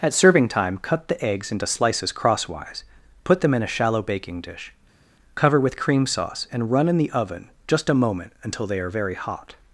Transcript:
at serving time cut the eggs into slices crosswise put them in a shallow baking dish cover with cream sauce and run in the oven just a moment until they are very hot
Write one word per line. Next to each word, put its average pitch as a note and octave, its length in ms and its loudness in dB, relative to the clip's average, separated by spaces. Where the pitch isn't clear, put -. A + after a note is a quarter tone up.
at D3+ 120 0
serving E3+ 340 6
time F#2+ 300 0
cut - 300 -4
the - 160 -2
eggs G2+ 260 -2
into G2+ 160 -2
slices A2+ 440 0
crosswise - 720 -2
put F3+ 180 4
them D3+ 120 4
in A#2+ 80 0
a G#2+ 60 -2
shallow A2+ 340 0
baking F#2+ 400 -6
dish - 320 -16
cover D3 260 4
with C3 200 0
cream C3+ 260 2
sauce - 460 -6
and A#2 180 -4
run C#3 180 2
in F3 100 2
the D3+ 120 2
oven F#2+ 400 -4
just - 240 0
a C#3+ 60 2
moment G#2 380 0
until A2 240 -6
they G2 120 -2
are F2+ 120 -4
very G2 240 -4
hot - 400 -10